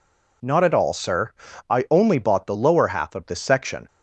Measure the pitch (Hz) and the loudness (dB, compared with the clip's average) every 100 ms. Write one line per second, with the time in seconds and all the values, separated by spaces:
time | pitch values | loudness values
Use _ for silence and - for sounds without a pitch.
0 | _ _ _ _ 123 156 180 143 78 - | _ _ _ _ -2 0 2 2 0 -4
1 | - 87 117 _ - - - 123 - 160 | -4 -4 -4 _ -20 -20 -2 -2 2 2
2 | 226 147 107 95 - 101 135 170 104 95 | 4 2 0 -2 -2 0 2 2 0 -2
3 | 76 95 - 87 - 131 - 65 - _ | -6 -10 -10 -10 0 0 0 -12 -14 _